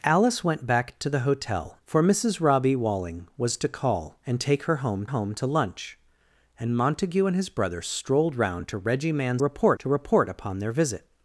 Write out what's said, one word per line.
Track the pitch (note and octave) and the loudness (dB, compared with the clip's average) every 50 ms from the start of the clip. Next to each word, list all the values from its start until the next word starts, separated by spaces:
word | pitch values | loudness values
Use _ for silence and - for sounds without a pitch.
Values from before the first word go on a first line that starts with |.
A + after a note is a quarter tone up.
| - | 2
Alice | D3 D#3+ F3+ A3 B3 A#3+ - - | 4 4 4 4 2 2 0 -2
went | F3 D#3 - C3 | -2 -2 -2 0
back | A#2+ B2 A#2+ A#2+ - - | 0 0 0 0 -2 -10
to | _ - C#3+ | _ -4 -2
the | C#3+ C#3 | -2 0
hotel, | B2 C#3 C#3 C#3 - - G#2 E2+ D#2 - - _ _ | 2 0 0 0 -2 -4 -4 -4 -4 -8 -16 _ _
for | - - D#3+ | 0 2 4
Missus | D#3+ F#3+ G3+ - - A3+ F#3 - | 4 4 4 4 2 -2 -2 2
Robbie | E3 D3 C3+ C3 C3 C3+ C3+ | 4 4 4 4 4 2 2
Walling | B2+ A2+ A2 G2+ F#2+ F2+ F2 E2+ F2 F2 - _ | 2 0 0 0 0 -4 -6 -8 -12 -14 -16 _
was | - B2 A#2+ - | -4 -2 -2 0
to | - - | -2 -2
call | C#3+ - - - B2+ G#2+ E2+ D#2 D2 - _ _ | -4 -4 -2 0 0 0 0 -2 -8 -16 _ _
and | C3+ B2 B2+ | -4 -4 -2
take | - C#3 C#3+ C#3+ - | 2 0 0 0 2
her | - D#3+ | -2 -2
home | C3+ C3+ B2 G2+ F#2+ G#2 | 0 0 -2 -2 -2 -4
home | - C#3+ A#2+ G#2 G2+ G#2+ | -4 -2 -4 -2 -4 -4
to | - C3 | -4 -4
lunch; | B2+ D3 D#3+ B2 F2+ F2 - - - - _ _ _ _ _ _ _ _ _ _ _ _ - | 0 0 0 0 0 -4 -12 -16 -16 -16 _ _ _ _ _ _ _ _ _ _ _ _ -6
and | A#2 A#2 A#2+ | -4 -2 0
Montague | A#2+ A#2+ C#3 D3+ - G3+ F3+ E3 G3 G3 | 2 2 0 0 -2 -4 -2 0 0 2
and | G3 F3+ | 2 0
his | F#3 F#3+ F3+ | 0 -2 -2
brother | _ - G2+ F2+ F2 E2+ | _ -2 -2 -2 -2 -6
strolled | - - - - - - C3+ C#3+ D#3+ E3 C#3 | -8 -8 -8 -8 -2 2 2 2 2 2 0
round | A#2+ A2 F#2+ - - - | 0 0 0 0 -4 -6
to | - - | -6 -8
Reggie | G2+ F#2 A2+ B2 C3+ D3+ E3 | -4 -2 -2 -2 0 0 -2
Mann's | D#3 C#3+ C3+ B2 B2 B2 | -2 0 -2 -2 0 0
report, | C#3 C#3+ - - - G#3 C3+ - | 0 0 0 2 2 2 2 2
to | - C3 | 2 0
report | C#3+ C#3 - - A#3 F#3+ A2+ F#2 | 0 0 0 2 4 4 4 2
upon | F#2+ - - G#2 F#2+ G2 | -2 -8 -8 -6 -4 -4
their | G2+ A2 | -4 -2
visit. | A#2 D3 E3 C3+ G#2 - _ _ _ _ | 0 0 0 0 -2 -8 _ _ _ _